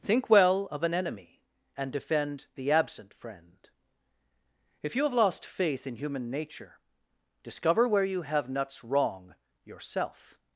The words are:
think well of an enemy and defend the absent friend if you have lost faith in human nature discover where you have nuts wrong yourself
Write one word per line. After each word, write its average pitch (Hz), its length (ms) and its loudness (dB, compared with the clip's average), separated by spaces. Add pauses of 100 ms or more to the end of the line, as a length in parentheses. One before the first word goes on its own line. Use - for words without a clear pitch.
think 240 300 2
well 196 400 6
of 147 120 -2
an 165 120 0
enemy 143 460 -6 (360)
and 135 140 -6
defend 147 640 -2
the 135 160 -2
absent 147 420 0
friend 87 560 -16 (1120)
if 151 140 -6
you 262 80 0
have 277 100 0
lost 220 320 2
faith 156 400 -2
in 123 120 -8
human 131 340 -6
nature 135 480 -8 (680)
discover 170 460 2
where 202 160 4
you 190 160 -2
have 143 260 -2
nuts 135 380 -4
wrong 110 480 0 (320)
yourself - 720 -8 (180)